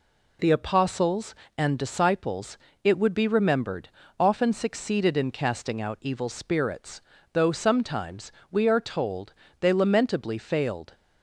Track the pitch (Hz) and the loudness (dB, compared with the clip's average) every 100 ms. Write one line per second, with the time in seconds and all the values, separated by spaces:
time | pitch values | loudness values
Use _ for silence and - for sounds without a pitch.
0 | _ _ _ _ 165 156 - 190 185 - | _ _ _ _ 2 2 2 2 2 0
1 | 175 196 220 - - - 147 135 139 - | 0 0 -8 -18 -14 -2 0 0 -4 2
2 | 175 196 123 92 107 - _ _ 202 180 | 2 2 -4 -6 -8 -16 _ _ 2 4
3 | 214 196 220 220 196 139 107 92 - _ | 2 2 2 2 4 2 0 -8 -10 _
4 | - - 185 214 240 220 226 - - 208 | -20 0 2 2 0 0 -4 -6 -2 2
5 | 185 147 131 - 131 120 - 110 107 110 | 2 2 -2 -2 -2 -2 -6 -4 -6 -6
6 | 139 127 123 - - 165 123 85 - - | -6 -4 -6 -8 -4 0 0 -4 -14 -20
7 | _ - _ 165 165 160 220 247 226 131 | _ -20 _ 0 0 2 0 2 -2 -6
8 | 85 98 - - _ 190 220 226 - 175 | -6 -12 -16 -20 _ 0 2 2 -2 -4
9 | 117 92 101 _ - _ 180 185 190 202 | -4 -4 -10 _ -20 _ 2 2 4 4
10 | 254 160 113 110 - 156 131 90 80 _ | 2 -2 -4 -8 -4 -2 -2 -6 -14 _
11 | _ _ | _ _